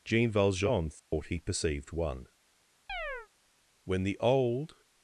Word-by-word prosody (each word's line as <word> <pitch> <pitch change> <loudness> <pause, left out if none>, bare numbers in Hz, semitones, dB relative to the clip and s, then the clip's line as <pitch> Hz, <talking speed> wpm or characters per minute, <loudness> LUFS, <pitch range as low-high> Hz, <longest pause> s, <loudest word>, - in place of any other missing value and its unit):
Jean 115 +1 +4
Valjean 100 -5 +3
thought 75 +1 -6
he 85 - -3
perceived 70 -2 -2
one. 75 -7 -4 1.6
When 95 0 0
the 100 0 -1
old 130 +4 +3
95 Hz, 105 wpm, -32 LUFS, 80-115 Hz, 1.6 s, Jean